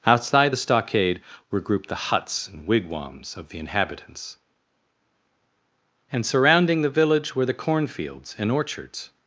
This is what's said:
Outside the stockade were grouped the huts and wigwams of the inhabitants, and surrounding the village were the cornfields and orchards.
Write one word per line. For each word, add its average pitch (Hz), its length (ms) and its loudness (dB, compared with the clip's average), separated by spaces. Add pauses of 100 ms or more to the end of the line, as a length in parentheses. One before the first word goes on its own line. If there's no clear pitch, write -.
Outside 135 480 4
the 131 60 -2
stockade 98 640 0 (300)
were 101 100 0
grouped 98 280 -2
the - 60 -6
huts - 520 -4
and 76 200 -14
wigwams 78 680 -2
of 80 120 -14
the - 100 -12
inhabitants, - 800 -6 (1800)
and 117 120 0
surrounding 160 580 4
the 147 60 0
village 151 460 2
were 131 120 0
the 117 80 -2
cornfields 82 840 -4
and 107 140 0
orchards. 131 580 -6 (160)